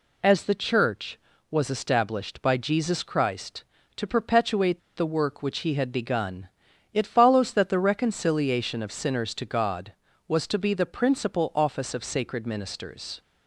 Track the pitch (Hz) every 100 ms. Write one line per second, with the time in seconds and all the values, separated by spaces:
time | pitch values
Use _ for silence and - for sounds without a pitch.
0 | _ _ 196 196 - 196 - 226 135 101
1 | - - _ _ _ 151 131 131 - 123
2 | 107 110 - - 135 131 123 156 156 175
3 | - 160 113 98 - - _ _ _ -
4 | 202 233 220 233 233 208 185 175 _ -
5 | 165 156 147 - 143 - 165 143 127 123
6 | 117 120 98 90 92 _ _ _ _ 208
7 | 214 - 247 262 247 - 190 185 190 208
8 | 240 - 170 156 143 123 120 120 107 -
9 | 147 127 113 - 117 120 107 90 95 _
10 | _ _ - 160 - 202 208 190 175 -
11 | 254 269 196 175 160 - 151 - 131 123
12 | - 139 117 123 113 107 98 - 85 -
13 | - - _ _